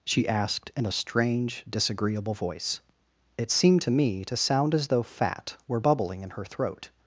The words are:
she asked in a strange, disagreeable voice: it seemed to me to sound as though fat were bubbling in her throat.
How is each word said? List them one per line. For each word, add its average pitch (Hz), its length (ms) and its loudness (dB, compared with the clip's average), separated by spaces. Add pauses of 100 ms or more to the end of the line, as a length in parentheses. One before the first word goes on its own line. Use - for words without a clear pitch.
she - 240 2
asked 104 480 -2
in 120 100 0
a 98 60 0
strange, 120 760 0
disagreeable 107 640 -2
voice: 87 480 -6 (560)
it 117 140 -4
seemed 180 300 6
to - 80 0
me 120 340 2
to 123 120 -6
sound 143 380 2
as 151 140 0
though 123 140 4
fat - 540 -4 (120)
were 120 120 0
bubbling 107 440 2
in 95 80 -10
her 101 140 -8
throat. - 460 -6 (160)